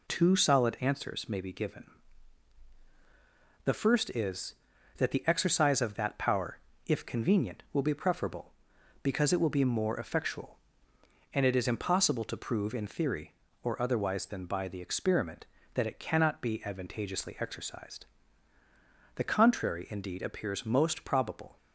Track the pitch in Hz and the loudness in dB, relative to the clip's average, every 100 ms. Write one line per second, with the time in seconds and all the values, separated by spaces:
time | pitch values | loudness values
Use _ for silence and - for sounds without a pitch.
0 | - - 175 190 - 139 120 - 127 143 | -8 4 4 6 6 6 4 2 -2 -2
1 | - - - 101 92 92 104 - - - | -6 -8 -4 -4 -4 -4 -6 -6 -20 -20
2 | - - - - _ - - - - - | -20 -20 -20 -20 _ -20 -20 -20 -20 -20
3 | - - _ _ _ _ - 127 214 233 | -20 -20 _ _ _ _ -2 2 4 4
4 | - 120 101 92 - - _ _ - - | 2 -2 -2 -4 -10 -14 _ _ -20 -2
5 | 127 135 - 170 175 - 147 135 113 104 | 0 2 2 0 0 2 4 4 0 -2
6 | 107 - - 101 82 - - - - 151 | -4 -2 0 0 -2 -8 -20 -18 -2 -2
7 | - 120 120 202 104 - - 143 139 143 | -2 -2 4 4 2 -6 -4 0 0 0
8 | 185 175 95 85 - _ _ _ - - | -2 -2 -4 -6 -12 _ _ _ -20 -4
9 | 139 131 147 175 165 139 131 117 110 117 | -2 2 2 2 2 2 2 2 0 -2
10 | 117 160 - - - - _ _ _ _ | -2 -2 -2 -6 -12 -18 _ _ _ _
11 | _ _ _ 139 131 127 123 117 - 185 | _ _ _ 2 4 2 0 -2 0 2
12 | - 123 107 110 - 110 104 113 104 - | 2 0 -4 -8 -2 0 0 -2 -6 -2
13 | 156 85 78 _ _ _ 120 113 123 117 | -2 -2 -8 _ _ _ -6 -2 0 0
14 | 98 95 - 95 90 98 95 92 90 - | 0 -2 -6 -8 -4 -4 -4 -6 -6 -2
15 | 185 175 85 85 - _ - - 113 - | 2 2 0 -8 -18 _ -6 -2 -2 -4
16 | - 160 160 - 117 107 104 95 92 - | -2 2 2 0 -2 -2 -4 -6 -8 -6
17 | 98 95 - - 117 - - - - - | -4 -4 -8 -6 -6 -6 -10 -12 -14 -16
18 | - _ _ _ _ _ _ _ _ _ | -18 _ _ _ _ _ _ _ _ _
19 | - - - - 233 - 101 85 90 101 | -16 -6 -2 6 6 6 -2 -4 -6 -6
20 | 98 90 107 - 104 98 110 127 160 - | -4 -6 -6 -4 -4 -4 0 2 2 -2
21 | - 135 113 - - - _ | -2 0 0 -6 -14 -18 _